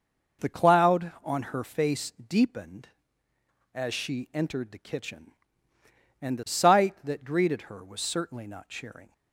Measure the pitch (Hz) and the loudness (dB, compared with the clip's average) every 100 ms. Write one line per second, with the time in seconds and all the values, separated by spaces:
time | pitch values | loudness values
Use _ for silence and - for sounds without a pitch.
0 | _ _ _ _ 139 - 170 175 175 180 | _ _ _ _ -8 2 6 8 6 4
1 | 170 - - 139 - 131 117 - 151 143 | -2 -12 -6 -6 -4 -8 -6 -2 -2 -2
2 | - - 117 190 247 113 82 95 - _ | -6 -14 -2 2 2 0 -14 -18 -20 _
3 | _ _ _ _ _ _ _ 131 127 - | _ _ _ _ _ _ _ -6 -4 -4
4 | - 127 127 151 160 135 113 104 - 143 | -6 -6 -4 -4 -4 -4 -8 -14 -10 -8
5 | - 80 82 _ _ _ _ _ _ _ | -8 -16 -20 _ _ _ _ _ _ _
6 | _ _ 135 123 117 - 175 202 196 - | _ _ -8 -6 -6 4 8 8 4 -2
7 | 139 143 131 160 180 135 - 101 92 101 | -8 -8 -4 0 0 0 -8 -16 -14 -10
8 | - 170 170 123 104 98 - - 117 - | -4 -4 -6 -10 -12 -14 -14 -14 -14 -18
9 | 95 _ _ | -20 _ _